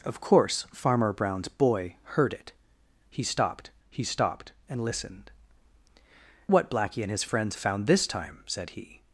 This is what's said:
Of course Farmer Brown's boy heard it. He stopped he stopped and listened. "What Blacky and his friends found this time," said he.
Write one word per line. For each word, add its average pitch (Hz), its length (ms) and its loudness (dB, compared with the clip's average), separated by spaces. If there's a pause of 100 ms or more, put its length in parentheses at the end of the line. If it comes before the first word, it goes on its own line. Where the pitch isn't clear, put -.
Of - 160 -8
course - 540 4
Farmer 117 400 2
Brown's 95 340 -4
boy 104 560 0
heard 131 300 -2
it. - 200 -16 (560)
He - 140 -8
stopped - 480 -2 (180)
he - 140 -6
stopped - 500 -2 (160)
and 120 140 -6
listened. 101 480 -8 (1160)
"What 185 240 4
Blacky 107 320 -2
and 101 80 -2
his 104 120 -2
friends 110 340 -2
found 101 300 0
this 185 200 4
time," - 380 -8
said - 260 -8
he. - 300 -16 (120)